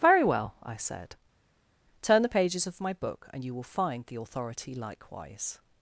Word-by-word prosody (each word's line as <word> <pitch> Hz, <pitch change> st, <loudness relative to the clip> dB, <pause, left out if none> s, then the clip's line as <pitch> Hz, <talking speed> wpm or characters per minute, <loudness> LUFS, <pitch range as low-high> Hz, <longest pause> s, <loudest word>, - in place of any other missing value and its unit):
"Very 350 Hz, +3 st, +10 dB
well." -, -, +2 dB
I -, -, -9 dB
said; -, -, -6 dB, 0.9 s
"turn 220 Hz, +1 st, +8 dB
the 240 Hz, -2 st, 0 dB
pages 180 Hz, -1 st, +4 dB
of 185 Hz, 0 st, -8 dB
my 190 Hz, 0 st, -1 dB
book 190 Hz, -, -6 dB
and 130 Hz, -1 st, -8 dB
you 125 Hz, -1 st, -6 dB
will 125 Hz, +8 st, -10 dB
find 160 Hz, -11 st, 0 dB
the 120 Hz, -2 st, -8 dB
authority 120 Hz, +3 st, -7 dB
likewise." 110 Hz, -5 st, -8 dB
175 Hz, 175 wpm, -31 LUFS, 125-190 Hz, 0.9 s, Very